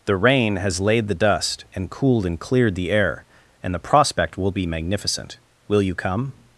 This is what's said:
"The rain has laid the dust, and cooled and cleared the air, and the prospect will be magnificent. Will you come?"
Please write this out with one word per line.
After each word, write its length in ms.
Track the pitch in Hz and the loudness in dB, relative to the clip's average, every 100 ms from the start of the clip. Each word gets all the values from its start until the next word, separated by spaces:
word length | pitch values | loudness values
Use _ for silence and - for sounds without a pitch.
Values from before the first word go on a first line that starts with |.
"The 100 | - | 0
rain 400 | 95 113 135 110 95 | 2 4 4 2 0
has 220 | 98 90 | -2 0
laid 280 | 101 117 104 | 2 2 0
the 80 | |
dust, 500 | 87 107 87 - - - | 0 2 2 -2 -8 -10
and 160 | - 90 | -8 -8
cooled 340 | - 135 117 | -2 2 2
and 140 | 90 85 | 0 -4
cleared 360 | - 127 117 | 0 2 2
the 160 | 90 85 | 0 0
air, 340 | 104 92 58 - _ _ _ | 2 0 -2 -14 _ _ _
and 140 | 95 | -6
the 40 | 87 | -6
prospect 580 | - 143 143 - 82 - | 2 4 4 0 -4 -2
will 140 | 95 | -2
be 140 | 95 | -2
magnificent. 760 | 87 82 82 101 - - - - _ _ - | -4 -4 -4 -4 -4 -8 -10 -18 _ _ 0
Will 140 | 104 | 0
you 140 | 98 | 2
come?" 380 | 87 98 95 135 - _ | -2 -2 -2 -4 -10 _